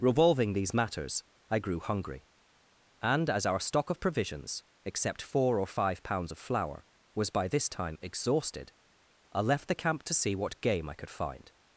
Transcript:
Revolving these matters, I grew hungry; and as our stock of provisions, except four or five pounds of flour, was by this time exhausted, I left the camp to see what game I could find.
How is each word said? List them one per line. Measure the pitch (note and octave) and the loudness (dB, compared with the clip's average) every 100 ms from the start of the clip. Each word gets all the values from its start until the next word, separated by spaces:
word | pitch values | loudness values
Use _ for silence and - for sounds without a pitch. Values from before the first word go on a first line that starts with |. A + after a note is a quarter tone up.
Revolving | B2 B2 E3+ C#3 G#2+ | 4 6 6 6 2
these | G2 G2 | 2 0
matters, | A#2+ A2+ - C2+ - - _ _ | 0 0 -4 -4 -4 -4 _ _
I | A2 | -2
grew | G2+ E2+ | 0 -4
hungry; | - G2+ E2 C2 _ _ _ _ _ _ _ _ | -2 -4 -4 -10 _ _ _ _ _ _ _ _
and | A2+ C#3+ D#3 | 0 2 2
as | G#2 | 2
our | G2 F#2+ | 2 0
stock | - D3 - | 2 0 0
of | F3 | -2
provisions, | F#3+ D3 G2 D2 B1+ - _ _ G2 | 0 0 -2 -6 -8 -8 _ _ -6
except | - A2 - | -2 -2 -4
four | - C#3 B2+ A2+ | -2 2 4 2
or | G2 | 0
five | - G2 F#2 | 0 0 0
pounds | - F#2+ E2+ | -2 -2 -2
of | D#2 | -8
flour, | - A#2+ D#2+ C#2+ _ _ _ - | -2 -2 -2 -6 _ _ _ -2
was | G#2 | 0
by | G#2 F#2 | 0 2
this | C#3+ - | 0 -2
time | - F2 D#2+ | -4 -6 -6
exhausted, | F#2 - A#2+ D3+ - D2 C2+ _ _ _ _ _ _ | -8 -4 0 0 0 -10 -14 _ _ _ _ _ _
I | G2 | -2
left | A2 C#3+ - | 2 0 0
the | |
camp | F3+ E3+ D#3 | -2 0 -2
to | - | 0
see | - G#2+ G2 | 0 0 0
what | G2 - | -2 0
game | B2 F#2+ D2+ | 0 0 -2
I | |
could | D2 - | -10 -14
find. | - D#2+ C2 - _ _ | -6 -6 -6 -18 _ _